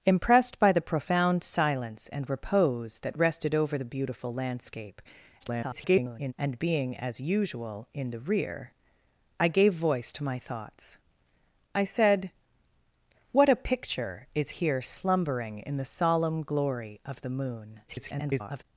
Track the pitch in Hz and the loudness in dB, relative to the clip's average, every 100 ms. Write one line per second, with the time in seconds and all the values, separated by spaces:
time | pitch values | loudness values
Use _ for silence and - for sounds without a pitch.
0 | - 185 - 247 247 - 202 170 - 156 | 4 2 6 6 6 4 4 4 2 -4
1 | - 180 180 180 - - 151 131 117 110 | 0 2 4 2 0 2 2 0 -4 -8
2 | - 143 135 135 - 202 160 120 113 - | -8 -6 -4 -6 0 4 4 2 -4 -4
3 | 147 147 165 156 151 151 151 147 120 135 | -6 0 0 2 0 0 0 -2 -4 -4
4 | 131 127 123 120 131 123 - 117 104 - | -4 -4 -6 -4 -4 -4 -8 -10 -12 -16
5 | - - - _ - 117 131 - - 185 | -20 -20 -20 _ -6 -4 -4 -6 2 2
6 | 123 117 139 - 143 120 170 160 127 123 | 2 -6 -8 -4 -4 -2 -2 0 -2 -4
7 | 127 117 143 208 202 120 113 104 - 143 | -6 -6 -2 0 0 -4 -8 -8 -10 -8
8 | 127 117 143 208 123 90 120 _ _ _ | -6 -6 -2 -2 -2 -8 -12 _ _ _
9 | _ _ _ _ 170 180 202 170 165 127 | _ _ _ _ 2 6 4 4 0 0
10 | - - 143 127 - 117 107 - - - | -2 -4 -4 -4 -6 -10 -10 -14 -14 -14
11 | _ _ _ _ _ _ _ 202 196 - | _ _ _ _ _ _ _ -2 0 4
12 | 214 202 185 _ _ _ _ _ _ _ | 6 6 0 _ _ _ _ _ _ _
13 | _ _ _ 254 285 247 - 254 - - | _ _ _ 4 6 4 2 -4 -2 -4
14 | 107 90 - 151 143 - 165 131 - - | -4 -6 -4 -2 -2 0 0 0 0 0
15 | 190 185 160 127 110 104 - 143 131 - | 2 2 2 0 -2 -8 -6 -4 -2 0
16 | 165 165 160 160 147 147 143 123 110 104 | 2 4 2 -2 -2 0 0 -2 -6 -12
17 | - 135 127 131 131 117 107 107 - - | -12 -8 -6 -4 -4 -6 -12 -18 -12 -10
18 | - 143 143 135 202 139 - | -6 -6 -2 -2 -4 -10 -12